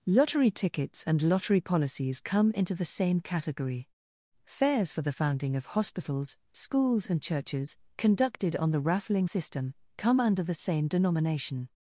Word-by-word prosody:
Lottery 275 +5 +5
tickets 180 -8 -3
and 160 -1 +2
lottery 185 +4 +3
policies 140 -6 0
come 210 +3 +3
into 195 -2 0
the 175 -3 -1
same 180 -2 +2
category. 140 -7 -4 0.6
Fairs 270 - +1
for 160 - -4
the 145 - -1
founding 140 -1 -1
of 135 - -8
hospitals, 145 -10 -2 0.2
schools 255 -7 +1
and 170 -4 0
churches, 140 -3 -2 0.2
conducted 215 -4 +2
on 160 0 +1
the 155 - +1
raffling 185 +5 0
system, 150 -7 -2 0.2
come 245 +4 +3
under 205 -7 +2
the 175 +1 -2
same 155 -2 0
denomination. 160 -7 0
170 Hz, 145 wpm, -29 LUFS, 145-200 Hz, 0.6 s, Lottery